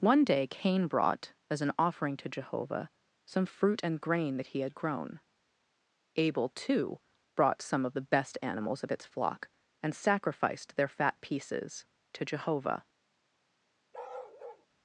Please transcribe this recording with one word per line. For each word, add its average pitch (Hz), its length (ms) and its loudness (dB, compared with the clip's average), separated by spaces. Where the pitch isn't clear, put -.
One 262 220 6
day 139 240 2
Cain 185 400 2
brought, - 460 2
as 143 140 -2
an 143 160 0
offering 160 400 0
to - 100 -10
Jehovah, 135 640 -6
some 190 180 0
fruit - 380 0
and 160 180 0
grain 156 360 0
that 131 100 -4
he 135 140 -4
had 139 120 -2
grown. 139 460 -4
Abel, 143 400 2
too, - 460 0
brought 139 260 4
some 135 240 0
of 127 100 -2
the 135 80 -2
best 135 420 0
animals 107 400 -2
of - 80 -4
its - 160 -4
flock - 420 -4
and 156 140 -2
sacrificed - 800 0
their 143 120 2
fat - 340 0
pieces - 640 -6
to - 120 -6
Jehovah. 143 580 -2